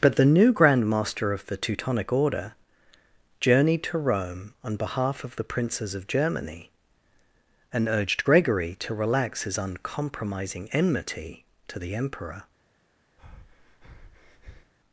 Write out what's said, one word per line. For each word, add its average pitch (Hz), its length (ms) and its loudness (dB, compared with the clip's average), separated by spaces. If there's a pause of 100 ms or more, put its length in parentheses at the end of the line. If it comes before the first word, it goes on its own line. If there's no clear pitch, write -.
But 135 140 4
the 135 100 6
new 175 260 8
Grand 139 380 6
Master 107 420 0
of 101 140 -4
the - 120 -6
Teutonic 113 540 -4
Order 123 440 -2 (840)
journeyed 151 440 4
to - 160 -4
Rome 98 640 -2
on 107 120 -4
behalf 127 480 -2
of 123 120 -12
the 113 80 -4
Princes 113 520 -4
of 98 140 -8
Germany 85 640 -2 (1000)
and 113 160 0
urged 107 380 0
Gregory 113 540 4
to - 180 -8
relax 113 480 -2
his 101 160 -4
uncompromising 98 1160 -6
enmity 90 720 -4 (220)
to - 120 -12
the 90 160 -6
Emperor. 113 500 -8 (2500)